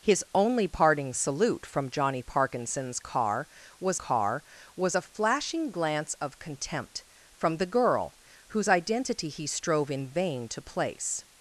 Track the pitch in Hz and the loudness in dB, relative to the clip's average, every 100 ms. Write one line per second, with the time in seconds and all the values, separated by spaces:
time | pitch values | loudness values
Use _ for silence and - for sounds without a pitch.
0 | - 185 - 185 214 247 190 - 160 151 | 4 2 2 2 2 2 0 4 6 6
1 | 135 120 - 139 226 143 - 151 135 147 | 0 -2 -2 2 2 0 -4 -4 -2 0
2 | 139 131 - 143 131 123 117 143 131 123 | 0 -2 -2 2 2 0 -4 -6 -4 -8
3 | - 135 110 113 151 - - - 185 180 | -4 0 2 0 -4 -14 -20 -4 -2 -2
4 | - 123 101 131 - - - - 180 202 | 0 2 2 0 -6 -20 -16 -2 0 0
5 | - - 214 269 - 330 311 175 160 151 | -2 0 2 2 -2 -4 -4 -2 0 0
6 | 151 - 147 - - 139 - 151 107 - | -2 -6 -8 -8 -12 -10 -6 -6 -8 -12
7 | - - - - 170 160 180 233 233 123 | -14 -20 -20 -2 -2 0 0 2 4 2
8 | 85 - - - - 214 202 180 170 226 | -2 -10 -20 -20 -6 -2 4 2 4 -2
9 | 269 233 160 - 151 - - 156 143 139 | -2 -4 -6 -6 -6 -4 0 2 2 -4
10 | 131 151 185 127 117 - - - 135 - | -4 -2 -2 -4 -6 -10 -8 -4 -4 -4
11 | - - - - | -6 -6 -10 -20